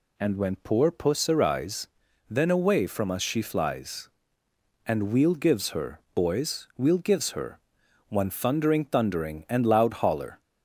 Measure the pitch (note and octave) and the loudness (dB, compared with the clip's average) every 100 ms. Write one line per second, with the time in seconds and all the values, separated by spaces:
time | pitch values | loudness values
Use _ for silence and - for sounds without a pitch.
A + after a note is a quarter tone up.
0 | _ _ G#2 G2 F#2+ F#2+ - A2 D#3+ - | _ _ -4 -2 -2 -4 -2 2 2 2
1 | C#3+ D3+ - D#3+ F2+ C2+ E2 A2 - _ | -2 0 0 2 2 0 -6 -10 -12 _
2 | _ _ _ A2 E3 F3+ F3+ F#3+ F#2 - | _ _ _ -2 2 2 2 2 0 -2
3 | G2+ F#2 - A#2 A2 F#2+ D#2 C2+ C2 - | -4 -2 -2 -4 -4 -2 -2 -4 -12 -14
4 | - _ _ _ _ _ _ _ - A2 | -16 _ _ _ _ _ _ _ -4 -2
5 | G2+ B2 D#3 E3 E3 A2+ - E2 C2 C2+ | 2 2 2 2 2 2 -2 -6 -6 -10
6 | _ - F2 G2+ D#3 - - - C3+ F3+ | _ 0 0 0 -4 -8 -12 -2 0 2
7 | F#3 F#3 - - B1 - _ _ _ _ | 2 0 0 -6 -8 -12 _ _ _ _
8 | _ G2+ G2 - B2 D3+ D3+ D#3 D3 B2+ | _ -2 -2 -2 -2 0 2 0 2 2
9 | A2 E2+ D#2 D#2 - B2 A#2 A2 A#2 - | 2 0 -4 -8 -4 0 4 4 4 2
10 | F#2+ D#2 B1+ - _ _ | 0 0 -6 -14 _ _